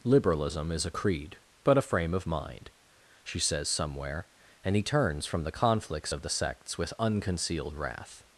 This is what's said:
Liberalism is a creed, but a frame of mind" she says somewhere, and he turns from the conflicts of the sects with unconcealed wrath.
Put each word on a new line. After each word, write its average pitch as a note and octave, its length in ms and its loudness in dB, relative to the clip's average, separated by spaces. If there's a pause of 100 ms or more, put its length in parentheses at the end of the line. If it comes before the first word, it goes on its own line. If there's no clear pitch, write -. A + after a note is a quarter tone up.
Liberalism D#2+ 680 4
is D#2+ 140 -2
a E2 60 -4
creed, D#2+ 460 -2 (260)
but C#3 140 6
a C#3 40 4
frame E2+ 320 0
of F#2 120 -2
mind" D2+ 460 -4 (520)
she - 160 -6
says D2+ 300 0
somewhere, C#2+ 580 -4 (360)
and F#2+ 120 2
he G#2 80 4
turns F2+ 420 2
from E2 180 -2
the D2+ 80 -2
conflicts G#2+ 640 0
of D2 100 -4
the D#2 80 -8
sects - 480 -4
with E2+ 220 -4
unconcealed F2+ 760 0
wrath. - 480 -8 (140)